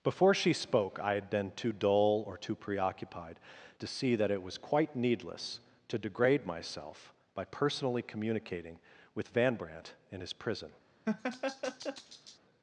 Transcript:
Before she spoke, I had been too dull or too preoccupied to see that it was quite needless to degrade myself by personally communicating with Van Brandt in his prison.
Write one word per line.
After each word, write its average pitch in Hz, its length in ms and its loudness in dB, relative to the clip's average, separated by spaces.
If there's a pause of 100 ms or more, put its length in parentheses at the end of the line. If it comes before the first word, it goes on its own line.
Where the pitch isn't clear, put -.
Before 180 300 6
she 190 180 4
spoke, - 480 2
I 101 140 0
had 101 160 -2
been 98 220 0
too 117 200 -2
dull 104 540 4
or 95 120 -10
too - 180 -6
preoccupied 92 840 -6 (380)
to 101 80 -8
see 123 280 2
that 104 160 2
it 98 120 0
was 92 160 -10
quite 151 360 0
needless 104 680 -2 (280)
to 120 80 -4
degrade 117 480 2
myself 82 720 -10 (180)
by 95 120 -6
personally 131 580 -2
communicating 101 760 -6 (360)
with 107 140 -4
Van 120 260 4
Brandt 82 400 -10 (160)
in 95 100 -10
his 90 140 -10
prison. - 400 -8 (1900)